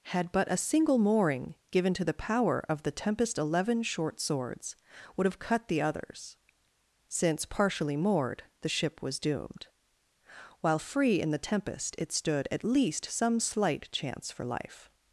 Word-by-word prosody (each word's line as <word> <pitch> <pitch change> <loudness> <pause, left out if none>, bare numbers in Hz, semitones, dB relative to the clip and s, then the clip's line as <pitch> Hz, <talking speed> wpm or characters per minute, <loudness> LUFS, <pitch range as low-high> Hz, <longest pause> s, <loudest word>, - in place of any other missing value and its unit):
Had 180 -1 -2
but 195 -1 +2
a 185 - +2
single 305 - +4
mooring 205 - +3 0.2
given 185 0 +3
to 180 0 -2
the 160 - +1
power 225 +6 +1
of 155 -1 -2
the 150 - -1
tempest 215 +9 -1
eleven 180 +10 +1
short 165 -9 -2
swords 130 -6 -3 0.4
would 190 - +1
have 190 -1 +1
cut 230 0 -1
the 165 -4 +1
others; 155 +1 -4 0.7
since, 160 -3 +1
partially 175 -8 0
moored, 155 -6 +1 0.2
the 160 - -3
ship 160 -1 -1
was 135 +1 -3
doomed, 150 -3 -4 0.9
while 155 -1 +2
free 235 - +2
in 155 - 0
the 150 - 0
tempest 205 +6 -3
it 165 -1 -5
stood 145 -4 +1
at 150 - -4
least 240 - +2
some 230 0 +1
slight 215 -3 0
chance - - -4
for - - -9
life. - - -8
180 Hz, 165 wpm, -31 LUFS, 155-215 Hz, 0.9 s, single